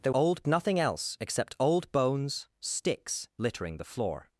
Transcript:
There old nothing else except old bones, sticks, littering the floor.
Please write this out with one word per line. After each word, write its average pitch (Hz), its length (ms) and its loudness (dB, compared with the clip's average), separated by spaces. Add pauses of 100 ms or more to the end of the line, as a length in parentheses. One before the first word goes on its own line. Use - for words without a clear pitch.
There 135 80 2
old 160 340 2
nothing 170 320 2
else 131 420 -2
except - 380 -4
old 170 360 2
bones, 139 540 0 (120)
sticks, - 680 -4 (100)
littering 92 380 -4
the 82 80 -10
floor. 87 440 -4 (100)